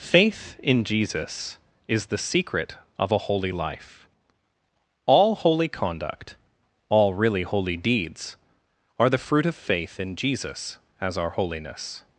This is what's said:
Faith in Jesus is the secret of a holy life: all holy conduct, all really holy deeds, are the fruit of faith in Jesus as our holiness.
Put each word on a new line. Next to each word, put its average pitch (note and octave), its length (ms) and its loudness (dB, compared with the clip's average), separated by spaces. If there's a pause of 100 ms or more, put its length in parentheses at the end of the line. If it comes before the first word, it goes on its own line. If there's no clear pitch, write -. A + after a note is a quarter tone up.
Faith - 600 2
in B2+ 200 4
Jesus - 760 -4 (280)
is A2 200 0
the G#2 100 -4
secret - 580 -4 (220)
of G2 140 0
a G#2 80 4 (100)
holy F#2+ 220 0
life: D#2+ 580 -8 (1000)
all G3 300 6
holy D#3+ 320 2
conduct, - 680 -6 (520)
all G#2 260 6
really G2+ 280 2
holy F2+ 340 -2
deeds, E2+ 600 -4 (600)
are B2 120 4
the C3 80 2
fruit D3+ 280 2
of E3+ 80 -2
faith - 460 -4
in F#2 160 -4
Jesus A2+ 600 -6 (240)
as F#2 160 -2
our E2+ 120 -2
holiness. D#2+ 760 -6 (140)